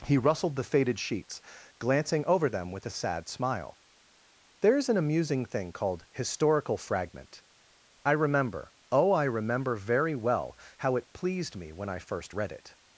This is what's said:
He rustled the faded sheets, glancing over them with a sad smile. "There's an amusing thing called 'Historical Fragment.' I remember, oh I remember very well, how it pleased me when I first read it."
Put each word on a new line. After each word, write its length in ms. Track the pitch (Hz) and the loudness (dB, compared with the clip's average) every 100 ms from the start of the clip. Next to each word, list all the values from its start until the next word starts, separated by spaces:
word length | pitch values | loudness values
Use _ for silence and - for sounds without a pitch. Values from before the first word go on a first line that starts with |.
He 140 | - 139 | 4 4
rustled 380 | 127 156 175 | 4 2 -2
the 80 | 135 | -2
faded 340 | 120 143 127 107 | 0 2 2 -2
sheets, 460 | - 104 - - - - - _ | -4 -6 -8 -16 -16 -20 -20 _
glancing 480 | 117 135 156 160 | 0 2 2 -2
over 240 | 147 180 143 | 2 2 2
them 220 | 104 90 | -2 -6
with 160 | 95 113 | -8 -8
a 100 | - | -6
sad 320 | 104 85 82 | -4 -4 -6
smile. 540 | - 127 110 67 - _ _ _ _ _ _ _ _ | -4 -4 -4 -8 -16 _ _ _ _ _ _ _ _
"There's 280 | 202 277 262 | 4 4 2
an 80 | 208 | 2
amusing 480 | 151 156 156 135 | 4 2 2 0
thing 260 | 120 113 90 | 0 -4 -4
called 360 | - 101 87 - | -2 -2 -2 -8
'Historical 680 | - 123 - 151 151 - 107 | -6 -6 0 2 2 0 -6
Fragment.' 680 | - 98 87 67 - - - _ _ _ _ _ | -2 -4 -4 -10 -18 -20 -20 _ _ _ _ _
I 100 | 143 | 0
remember, 600 | 151 151 143 131 85 - _ _ | 2 2 2 0 -4 -12 _ _
oh 200 | 131 185 | 4 4
I 140 | 175 | 4
remember 500 | 143 113 110 123 131 | 2 0 0 -2 -2
very 400 | 110 98 123 160 | -4 0 2 2
well, 420 | 139 113 110 64 - - - | 0 2 0 0 -10 -20 -2
how 160 | 135 | 0
it 180 | 127 - | 0 -2
pleased 420 | - 180 185 160 | -6 -4 -4 -6
me 160 | 98 80 | -8 -12
when 160 | 80 101 | -8 -6
I 120 | 92 | -6
first 340 | - 92 - | -6 -6 -4
read 220 | 92 104 | -6 -6
it." 240 | - - - _ | -6 -16 -20 _